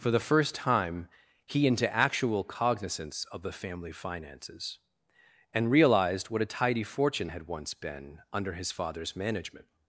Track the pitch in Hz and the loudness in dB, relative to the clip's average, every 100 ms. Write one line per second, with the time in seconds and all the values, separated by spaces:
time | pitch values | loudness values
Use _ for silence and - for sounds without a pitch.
0 | 123 113 - 156 143 - 131 117 90 87 | 2 2 4 4 4 -2 2 4 2 -4
1 | 85 - _ _ - 143 143 117 110 110 | -8 -16 _ _ -2 2 4 4 2 4
2 | 135 - 123 104 92 - 120 110 95 - | 2 2 0 0 -2 0 0 0 -4 -6
3 | 78 - - 95 90 - 98 87 85 82 | -8 -10 -10 -8 -8 -8 -10 -8 -10 -8
4 | 92 87 78 67 - - - - _ _ | -8 -8 -10 -14 -16 -12 -12 -12 _ _
5 | _ _ _ _ _ 113 113 143 151 107 | _ _ _ _ _ -2 4 8 8 8
6 | 90 95 - 110 110 - 123 120 104 - | 4 0 -2 -2 -2 2 2 2 -2 0
7 | 143 - 87 85 80 80 76 - 82 71 | 0 0 -4 -6 -8 -8 -8 -10 -10 -10
8 | 69 76 _ 101 95 87 90 - 82 80 | -12 -18 _ -4 -4 -6 -8 -4 -6 -4
9 | 82 90 104 104 82 73 - _ | -8 -4 -4 -4 -8 -16 -20 _